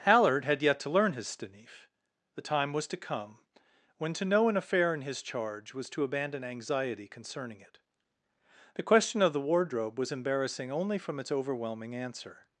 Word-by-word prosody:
Allard 200 - +7
had 145 0 +2
yet 145 -2 +5
to 140 - -6
learn 200 +5 +5
his 115 -6 -8
Stanief; 105 +2 -12 0.5
the - - -10
time 145 -1 0
was 150 0 -2
to 185 - -6
come, 105 -10 -7 0.6
when 160 +1 -3
to 180 +5 -3
know 210 +4 +5
an 215 - +2
affair 175 -3 +3
in 145 - -7
his 135 -1 -6
charge 105 +1 -7
was 130 -2 -8
to 150 - -2
abandon 140 0 -3
anxiety 125 -3 -4
concerning 115 -1 -11
it. 100 - -25 1.0
The - - -5
question 220 0 +5
of 185 -3 +7
the 145 - -1
wardrobe 140 -7 0
was 130 +1 -1
embarrassing 135 -1 -2
only 185 +8 -1
from 165 -6 -7
its 135 +2 -8
overwhelming 120 -5 -4
answer. 125 0 -10
140 Hz, 180 wpm, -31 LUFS, 120-165 Hz, 1.0 s, Allard